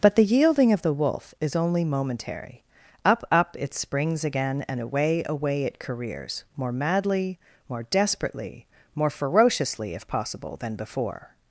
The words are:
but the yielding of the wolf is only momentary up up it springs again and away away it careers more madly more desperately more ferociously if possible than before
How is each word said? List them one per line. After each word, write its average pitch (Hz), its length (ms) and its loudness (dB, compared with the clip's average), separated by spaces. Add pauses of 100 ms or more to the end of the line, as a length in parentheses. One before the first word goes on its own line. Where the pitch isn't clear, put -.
but 208 140 6
the 226 100 8
yielding 262 480 6
of 196 80 2
the 156 120 2
wolf 143 460 -2
is 151 160 -2
only 170 300 0
momentary 135 760 -4 (420)
up 208 260 4
up 170 280 4
it - 160 -6
springs 156 500 -2
again 135 420 -2
and 127 140 -4
away 147 460 0
away 143 360 -2
it - 140 -4
careers 113 680 -8 (140)
more 127 140 -4
madly 185 680 -2 (320)
more 120 140 -6
desperately - 840 -2 (300)
more 151 160 2
ferociously 143 840 2
if - 140 -10
possible - 500 -6
than 110 180 -6
before - 600 -6 (160)